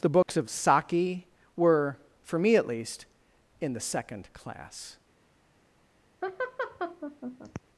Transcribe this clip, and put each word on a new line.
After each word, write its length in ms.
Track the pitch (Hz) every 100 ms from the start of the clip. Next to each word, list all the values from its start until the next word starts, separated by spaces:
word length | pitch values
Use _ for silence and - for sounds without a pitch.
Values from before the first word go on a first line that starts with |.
The 80 | 160
books 260 | 160 180
of 140 | 165 113
"Saki" 800 | - - 143 - 170 180 180 - _ _ -
were, 400 | 170 156 143 131 _ _
for 180 | - 165
me 160 | 202 220
at 100 | -
least, 380 | 117 113 - - _ _ _ _ _
in 140 | 151
the 80 | 117
second 500 | - 160 - 107 -
class. 680 | - 120 - - - - - _ _ _ _ _ _ _ _ _ _ _ _ 381 370 508 - 480 - 349 - 294 - 247 254 - - _